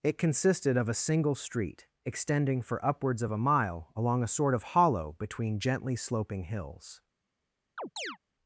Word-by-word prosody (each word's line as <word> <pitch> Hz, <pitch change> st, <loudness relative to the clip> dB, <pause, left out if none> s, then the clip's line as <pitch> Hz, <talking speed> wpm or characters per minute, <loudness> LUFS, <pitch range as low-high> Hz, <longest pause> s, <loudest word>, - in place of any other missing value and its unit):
It 150 Hz, +1 st, +1 dB
consisted 155 Hz, -4 st, +3 dB
of 120 Hz, -2 st, +2 dB
a 115 Hz, -, -1 dB
single 155 Hz, 0 st, +2 dB
street, 120 Hz, -, -6 dB, 0.2 s
extending 140 Hz, -4 st, 0 dB
for -, -, -5 dB
upwards 135 Hz, -3 st, 0 dB
of 120 Hz, -2 st, -2 dB
a 105 Hz, -, -3 dB
mile 110 Hz, -, +1 dB
along 120 Hz, +2 st, +1 dB
a -, -, -2 dB
sort 140 Hz, +3 st, +2 dB
of 115 Hz, -, -3 dB
hollow 145 Hz, -, +4 dB
between 105 Hz, 0 st, -4 dB
gently 130 Hz, +2 st, -1 dB
sloping 105 Hz, -4 st, -4 dB
hills. 105 Hz, 0 st, -10 dB
125 Hz, 150 wpm, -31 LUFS, 110-145 Hz, 0.2 s, hollow